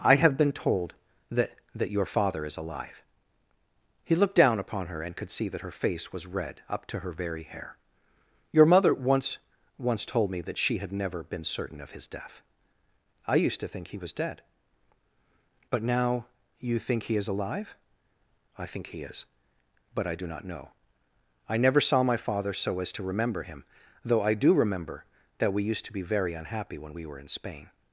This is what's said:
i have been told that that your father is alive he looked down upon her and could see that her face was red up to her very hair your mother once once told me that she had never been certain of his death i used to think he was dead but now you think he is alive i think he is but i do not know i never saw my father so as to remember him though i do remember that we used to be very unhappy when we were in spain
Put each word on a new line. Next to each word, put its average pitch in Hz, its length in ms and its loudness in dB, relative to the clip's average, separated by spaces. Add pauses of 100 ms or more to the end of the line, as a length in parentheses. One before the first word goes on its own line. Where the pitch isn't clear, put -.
i 127 120 8
have 143 200 4
been 143 160 4
told 95 440 -2 (340)
that 117 260 -2 (200)
that 110 160 -2
your 101 160 0
father 95 360 0
is 76 140 -6
alive 80 460 -10 (1000)
he 165 120 2
looked 185 180 2
down 127 240 8
upon 95 300 -4
her 80 160 -6
and 87 120 -8
could 98 140 -8
see - 200 -4
that 90 120 -6
her 92 100 -8
face 90 400 -2
was 85 140 -8
red 87 420 -6
up - 200 -6
to 92 140 -6
her 92 100 -6
very 82 320 -6
hair - 340 -14 (760)
your 156 140 10
mother 175 300 8
once 131 420 0 (400)
once 123 260 -2
told 104 280 0
me 90 100 -4
that 95 160 -6
she 110 220 0
had 90 120 -6
never 92 300 -4
been 82 220 -8
certain - 360 -6
of 71 120 -14
his - 160 -14
death - 340 -14 (840)
i 117 80 2
used 160 240 2
to 101 80 -4
think 90 220 -10
he 101 100 -10
was 87 120 -8
dead 156 300 -6 (1300)
but 110 140 0
now 123 420 0 (320)
you 120 220 -2
think 117 240 -2
he 110 140 0
is 104 100 0
alive 107 480 -4 (840)
i 90 80 -6
think 90 220 -10
he 80 160 -10
is - 240 -12 (680)
but 92 140 -2
i 85 80 -2
do 87 100 -8
not 82 200 -8
know 85 260 -10 (760)
i 113 100 0
never 131 220 6
saw 139 220 4
my 127 160 2
father 101 360 -2
so 92 260 -2
as 92 140 -4
to 104 100 -8
remember 95 400 -2
him 73 220 -14 (380)
though 113 200 4
i 107 100 2
do 135 220 6
remember 90 500 0 (320)
that 101 160 2
we 101 80 0
used 104 240 -2
to - 80 -10
be 104 80 -4
very 92 320 0
unhappy 82 460 -8
when 76 160 -12
we 82 120 -8
were 71 140 -10
in 71 80 -16
spain 76 420 -10 (240)